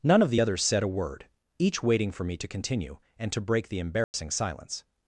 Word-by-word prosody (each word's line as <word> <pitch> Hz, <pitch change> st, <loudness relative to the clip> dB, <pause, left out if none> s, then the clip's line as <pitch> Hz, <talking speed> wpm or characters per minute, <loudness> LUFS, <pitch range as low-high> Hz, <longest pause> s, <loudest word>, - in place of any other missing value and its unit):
None 185 Hz, +8 st, +8 dB
of -, -, +1 dB
the 115 Hz, 0 st, +5 dB
others 100 Hz, -7 st, +3 dB
said 105 Hz, 0 st, +5 dB
a 105 Hz, -, +1 dB
word, 95 Hz, 0 st, -4 dB, 0.3 s
each 180 Hz, -3 st, +2 dB
waiting 110 Hz, -4 st, +3 dB
for 95 Hz, -, -7 dB
me 90 Hz, 0 st, -4 dB
to 100 Hz, -, -7 dB
continue 100 Hz, -, -4 dB, 0.2 s
and 110 Hz, -2 st, -5 dB
to 120 Hz, -, 0 dB
break 115 Hz, +2 st, 0 dB
the 95 Hz, -4 st, -5 dB
embarrassing 85 Hz, -3 st, -2 dB
silence. 75 Hz, -, -3 dB
105 Hz, 225 wpm, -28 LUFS, 95-115 Hz, 0.3 s, None